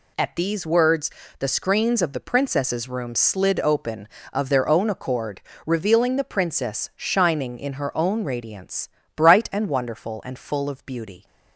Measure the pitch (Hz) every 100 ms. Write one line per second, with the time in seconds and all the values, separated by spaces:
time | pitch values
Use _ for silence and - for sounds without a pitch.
0 | _ - 147 - 185 208 160 170 160 160
1 | - - - - 135 - 185 208 233 240
2 | 156 143 - 247 277 147 127 120 123 127
3 | 120 117 - 190 190 185 151 151 117 107
4 | 101 - - 135 131 135 - 160 220 -
5 | - 123 110 95 - - - 165 190 226
6 | 247 262 262 - 175 - 120 - - _
7 | - 202 175 156 127 123 139 135 143 -
8 | 175 220 170 123 117 101 80 - - _
9 | _ - 160 196 - 202 202 135 120 113
10 | 117 110 127 127 - 147 143 135 - 127
11 | 104 87 _ _ _